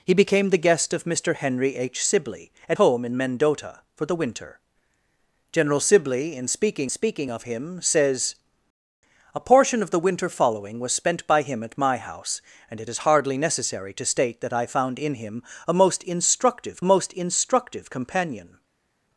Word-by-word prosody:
He 185 - +3
became 195 0 +4
the 195 - +4
guest 170 -2 +3
of 175 - -3
Mister 165 0 -1
Henry 135 -1 -2
H. 125 0 -4
Sibley 205 -2 -1 0.2
at 165 - -1
home 125 - +4
in 120 +1 -5
Mendota 130 +3 -1 0.2
for 155 - -5
the 180 - -2
winter. 140 - -7 0.9
General 145 -3 +2
Sibley, 150 -4 +3
in 125 0 -8
speaking 145 -4 -1
speaking 160 - -3
of 115 -1 -8
him, 145 +10 -9
says: 135 -6 +2 1.0
"A - - -6
portion 255 -2 +6
of 185 - -5
the 180 - +1
winter 180 0 -1
following 110 -10 -1
was 125 0 -3
spent 175 -1 -1
by 150 -1 +4
him 135 -6 -7
at 115 - -14
my 135 -2 +1
house, 115 - -7 0.3
and 115 -1 -12
it 110 +2 -11
is 120 - -4
hardly 145 -4 +2
necessary 130 -10 -2
to 130 - -9
state 120 -1 0
that 125 - -6
I 120 0 -1
found 130 0 -2
in 150 0 -3
him 115 -1 -11 0.2
a 165 - +1
most 185 0 +4
instructive 185 +7 +1
most 190 0 +3
instructive 185 +8 -1
companion. 125 - -6
150 Hz, 170 wpm, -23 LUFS, 125-180 Hz, 1.0 s, portion